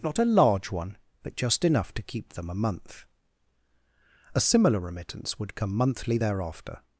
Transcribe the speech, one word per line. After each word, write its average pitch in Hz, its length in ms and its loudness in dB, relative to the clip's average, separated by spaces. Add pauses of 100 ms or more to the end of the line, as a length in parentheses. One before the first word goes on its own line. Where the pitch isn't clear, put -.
Not 156 160 -2
a 233 80 4
large 135 460 4
one, 92 260 -6 (240)
but - 140 -12
just - 280 0
enough 147 300 2
to - 80 -6
keep - 320 -10
them 85 160 -8
a 90 40 -6
month. 101 520 -4 (1300)
A - 60 0
similar 180 380 4
remittance 87 640 -8
would 101 160 -8
come 98 180 -2
monthly 120 440 0
thereafter. 98 680 -4 (180)